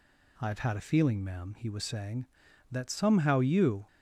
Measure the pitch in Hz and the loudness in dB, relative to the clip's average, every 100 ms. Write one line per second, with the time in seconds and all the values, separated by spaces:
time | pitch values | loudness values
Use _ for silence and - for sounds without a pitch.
0 | _ _ _ - 110 104 123 104 - 156 | _ _ _ -8 -6 -2 -4 -4 0 2
1 | 151 104 95 90 90 107 117 101 - 110 | 2 0 -4 -8 -10 -8 -8 -6 -8 -8
2 | 101 117 127 _ _ _ _ 127 123 - | -6 -8 -10 _ _ _ _ -10 -8 -2
3 | 208 208 147 135 131 185 160 101 98 _ | 4 4 4 4 4 4 4 2 -10 _